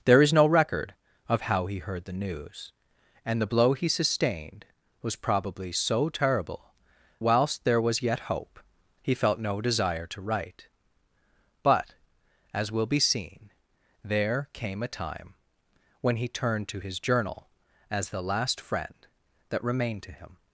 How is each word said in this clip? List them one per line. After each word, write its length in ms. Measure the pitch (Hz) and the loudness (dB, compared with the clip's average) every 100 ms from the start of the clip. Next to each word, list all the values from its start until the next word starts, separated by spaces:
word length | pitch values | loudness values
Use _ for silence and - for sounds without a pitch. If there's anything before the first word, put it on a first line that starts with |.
There 160 | - 127 | 8 8
is 120 | 147 | 8
no 120 | 156 | 6
record 480 | 151 165 156 82 - - _ _ - | 6 6 2 -2 -6 -12 _ _ -2
of 140 | 117 | -2
how 240 | - 98 92 | 2 0 0
he 100 | 98 | -6
heard 280 | 95 90 | -6 -8
the 80 | 87 | -6
news, 600 | 92 101 78 78 - - _ _ _ _ _ | -6 -6 -6 -10 -16 -18 _ _ _ _ _
and 180 | - 113 | -4 -2
the 60 | 107 | 2
blow 260 | 117 123 | 4 4
he 140 | 135 170 | 4 -2
sustained 800 | - 156 - 143 85 78 - - _ _ _ | 0 -2 0 -2 -2 -12 -18 -20 _ _ _
was 120 | 117 | -8
probably 560 | - - 101 98 92 92 | -6 0 0 0 -8 -6
so 380 | 87 - 113 156 | -4 -2 0 -2
terrible 640 | - 135 123 87 85 _ _ _ _ _ _ | -2 0 0 -4 -12 _ _ _ _ _ _
whilst 460 | 113 117 147 - | 2 4 4 0
there 180 | - 117 | 2 2
was 200 | 117 117 | 2 0
yet 280 | 117 120 - | -2 -2 -4
hope 300 | - - - _ _ _ _ | -6 -6 -20 _ _ _ _
he 160 | - 127 | -4 2
felt 240 | 107 92 | 2 2
no 200 | 107 101 | -2 -2
desire 460 | 120 110 92 82 85 | 0 0 0 -2 -8
to 160 | - | -10
write; 460 | 98 107 85 - - _ _ _ _ _ _ _ _ _ | -4 -4 -4 -14 -20 _ _ _ _ _ _ _ _ _
but, 320 | 143 117 - _ _ _ _ _ _ | 4 4 0 _ _ _ _ _ _
as 160 | 101 107 | -6 -2
will 160 | 110 110 | -2 0
be 140 | 143 | 2
seen, 500 | 135 117 82 - 104 _ _ _ _ _ | 2 0 -6 -16 -20 _ _ _ _ _
there 460 | 101 104 104 127 143 | -2 0 2 -2 -6
came 320 | - 107 95 | -8 -6 -4
a 40 | 120 | -6
time 460 | - 80 - - - _ _ _ _ _ _ | -6 -8 -8 -14 -20 _ _ _ _ _ _
when 180 | 123 113 | -2 0
he 100 | 123 | -4
turned 400 | - 123 110 104 | -2 -2 -2 -4
to 120 | 101 | -8
his 220 | 95 92 | -8 -6
journal 480 | - 123 107 - _ _ _ _ _ | 0 0 0 -8 _ _ _ _ _
as 200 | 104 95 | -4 -4
the 120 | 95 | -6
last 380 | 92 101 123 - | -2 -2 -2 -6
friend 460 | - 92 - - _ _ _ _ _ | -4 -4 -4 -14 _ _ _ _ _
that 160 | - | -4
remained 380 | 120 127 120 104 | -2 -2 -2 -4
to 100 | - | -12
him. 240 | 71 82 92 _ | -16 -18 -20 _